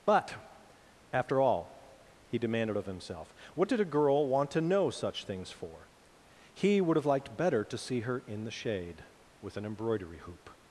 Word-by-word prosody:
But, - - +1 0.4
after 130 +2 +2
all, 85 -11 0 0.2
he 120 - -2
demanded 115 -2 0
of 100 - -4
himself, 95 -3 -11 0.2
what 190 +6 +2
did 260 - +2
a 210 - +4
girl 145 -2 +4
want 140 +2 +2
to 160 - +1
know 190 +4 +3
such - - -5
things 95 -3 -8
for? - - -14 0.7
He 200 +1 +4
would 165 -3 +4
have 150 - +1
liked 140 -1 +1
better 165 -9 +2
to - - -8
see 125 -2 -3
her 125 +3 -4
in 105 -1 -8
the 115 - -8
shade 95 -8 -6 0.4
with - - -12
an 100 - -6
embroidery 105 -6 -4
hoop. 90 -2 -17
125 Hz, 180 wpm, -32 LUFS, 105-150 Hz, 0.7 s, a